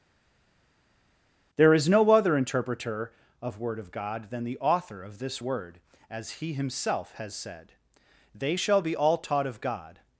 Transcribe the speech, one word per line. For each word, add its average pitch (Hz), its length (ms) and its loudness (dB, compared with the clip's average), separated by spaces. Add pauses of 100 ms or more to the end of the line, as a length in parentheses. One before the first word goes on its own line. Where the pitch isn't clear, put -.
(1600)
There 156 180 10
is 151 140 4
no 208 220 6
other 196 260 6
interpreter 117 760 -4 (280)
of 117 180 -8
word 113 200 -6
of 92 140 -14
God 107 380 -8
than 117 140 -6
the 120 140 -6
Author 139 440 -2
of 101 160 -16
this 131 240 -8
word, 98 400 -8 (300)
as 113 240 -10
He 160 200 -8
Himself 135 600 -4
has 104 200 -12
said, 87 400 -16 (600)
'They 135 220 -4
shall 196 280 2
be 160 140 -4
all 156 220 2
taught 143 280 -2
of 120 140 -8
God. 85 400 -8 (200)